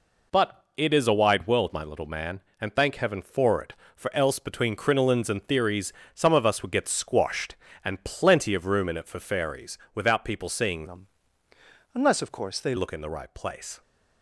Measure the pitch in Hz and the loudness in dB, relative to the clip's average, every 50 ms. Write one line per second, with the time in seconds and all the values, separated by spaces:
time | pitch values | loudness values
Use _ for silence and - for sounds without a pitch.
0 | _ _ _ _ _ _ - 190 185 - - _ _ _ _ - 151 156 151 147 | _ _ _ _ _ _ 4 4 4 4 -2 _ _ _ _ -2 0 4 4 4
1 | 123 113 107 104 107 104 101 95 85 98 120 120 98 82 - 80 76 76 76 80 | 4 4 4 6 6 6 6 4 2 2 2 2 2 -2 -4 -6 -8 -8 -8 -10
2 | 80 73 78 78 80 85 92 - _ _ _ _ 107 107 _ - 143 143 - - | -10 -8 -6 -6 -6 -6 -8 -10 _ _ _ _ -10 -4 _ 0 0 0 0 -4
3 | 123 110 104 95 - - - 139 131 117 101 73 - - - _ - - _ _ | -6 -4 -4 -6 -10 -6 -2 2 2 2 2 2 -2 -10 -20 _ -20 -20 _ _
4 | - 127 - 143 139 135 131 - _ - - - 123 117 104 - - - 143 135 | -10 -4 0 2 0 0 0 -2 _ -12 -6 -4 -4 -4 -4 -2 0 0 2 4
5 | 131 127 123 120 110 113 104 98 _ - 143 131 117 107 104 104 95 - - - | 4 4 2 2 0 -2 -4 -6 _ -2 0 0 0 0 -2 -2 -4 -6 -12 -16
6 | - - _ - - 165 160 143 113 110 101 - - 95 87 98 - - - - | -20 -20 _ 0 2 4 4 6 4 4 0 0 -8 -2 -2 -2 -2 -2 -6 -6
7 | - - - 117 76 - - - - - - _ - - - - _ 98 95 - | -4 2 2 2 2 2 -2 -6 -8 -10 -12 _ -20 -20 -20 -10 _ -8 -8 -6
8 | _ - - - - 185 185 151 - 110 98 90 82 95 98 101 92 87 80 82 | _ -14 -6 0 4 4 4 4 4 0 -2 -2 0 0 0 0 0 -2 -4 -6
9 | - - - 87 - - 104 92 82 76 69 - - - - _ - _ _ 107 | -8 -10 -14 -14 -6 -4 -4 -2 -2 -4 -6 -10 -12 -16 -16 _ -18 _ _ 0
10 | 98 117 113 110 - - 104 - 92 87 - - 123 101 87 80 78 80 90 90 | 2 2 2 2 0 -6 -8 -8 -6 -8 -4 -2 -2 -2 -2 -6 -10 -14 -16 -20
11 | 95 _ _ _ _ _ _ _ _ _ _ _ _ - _ _ _ _ _ 240 | -20 _ _ _ _ _ _ _ _ _ _ _ _ -20 _ _ _ _ _ 2
12 | 277 285 - - - - - - 110 95 - - - 147 127 95 90 - - 78 | 2 2 2 2 -2 -8 -8 -8 -8 -6 -6 -6 -4 -4 -2 -2 -4 -4 -6 -10
13 | 76 76 80 73 64 - _ - - 95 - - - - - - _ _ _ _ | -8 -8 -8 -10 -12 -14 _ -10 -10 -10 -10 -10 -14 -16 -16 -16 _ _ _ _
14 | _ _ _ _ | _ _ _ _